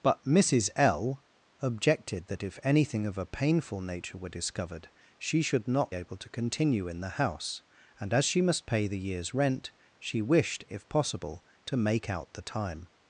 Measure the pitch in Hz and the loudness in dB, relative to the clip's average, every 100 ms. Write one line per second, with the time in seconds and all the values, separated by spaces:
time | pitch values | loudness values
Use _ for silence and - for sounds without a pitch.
0 | - - 135 170 - 127 101 - 139 80 | 4 2 4 4 6 4 2 4 4 4
1 | 113 139 _ _ _ _ 135 110 - 156 | -2 -4 _ _ _ _ -4 2 2 2
2 | - 95 87 95 98 - 135 151 143 110 | -2 -8 -6 -6 -6 -4 4 4 4 0
3 | 104 95 90 - 143 165 - 98 92 90 | -2 -4 -6 -2 2 2 0 -6 -6 -6
4 | - 92 90 87 - - 87 82 - _ | -8 -10 -10 -8 -6 -6 -6 -8 -14 _
5 | - _ - 160 156 131 107 131 135 90 | -20 _ -2 0 2 0 0 0 0 -4
6 | 90 95 - - 117 - 156 113 87 85 | -8 -12 -10 -4 -4 0 2 2 0 -6
7 | 92 - 135 78 - - _ _ - - | -6 -2 -2 -2 -8 -10 _ _ -20 -10
8 | 101 117 143 180 180 156 - 113 104 98 | 0 2 4 2 2 0 0 0 0 -2
9 | 95 90 85 127 139 131 - _ _ _ | -2 -4 -2 0 0 0 -6 _ _ _
10 | - 113 107 165 - - - 98 _ 151 | -4 -2 4 4 4 -6 -10 -12 _ 0
11 | 139 92 82 82 _ _ - 131 107 110 | 0 -4 -8 -10 _ _ -4 0 2 2
12 | - 90 69 - - 110 101 80 87 _ | 0 -6 -6 -12 -8 -4 -4 -6 -12 _